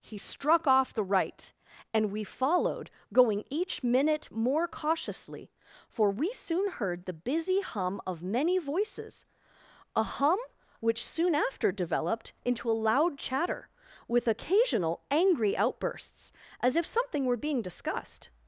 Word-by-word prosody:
He 215 Hz, -, -11 dB
struck 310 Hz, +9 st, +1 dB
off 265 Hz, 0 st, +5 dB
the 215 Hz, -, 0 dB
right 190 Hz, -1 st, -1 dB, 0.4 s
and 215 Hz, -2 st, +2 dB
we 215 Hz, +1 st, -3 dB
followed, 265 Hz, -, 0 dB, 0.2 s
going 220 Hz, -5 st, +5 dB
each 320 Hz, -1 st, -1 dB
minute 275 Hz, +5 st, +2 dB
more 265 Hz, +9 st, +1 dB
cautiously, 320 Hz, 0 st, -4 dB, 0.4 s
for 210 Hz, -4 st, +2 dB
we 300 Hz, -, -2 dB
soon 385 Hz, -2 st, -1 dB
heard 180 Hz, -, -4 dB
the 185 Hz, -, -5 dB
busy 325 Hz, -, 0 dB
hum 200 Hz, -, -3 dB
of 175 Hz, -2 st, -5 dB
many 265 Hz, -, +1 dB
voices 405 Hz, +7 st, -1 dB, 0.7 s
a 220 Hz, -, +4 dB
hum 295 Hz, -, +2 dB, 0.4 s
which 230 Hz, +1 st, +2 dB
soon 335 Hz, +4 st, +2 dB
after 270 Hz, -, +1 dB
developed 185 Hz, +3 st, -2 dB
into 240 Hz, -1 st, 0 dB
a 225 Hz, 0 st, +1 dB
loud 275 Hz, +8 st, +2 dB
chatter, 270 Hz, +8 st, -2 dB, 0.4 s
with 240 Hz, 0 st, +1 dB
occasional 225 Hz, -, +2 dB
angry 300 Hz, -, +3 dB
outbursts, -, -, -2 dB, 0.3 s
as 250 Hz, +5 st, +3 dB
if 335 Hz, -, +2 dB
something 475 Hz, -, 0 dB
were 245 Hz, -1 st, +2 dB
being 280 Hz, +1 st, -1 dB
discussed. 180 Hz, -5 st, -5 dB
260 Hz, 140 wpm, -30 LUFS, 215-330 Hz, 0.7 s, off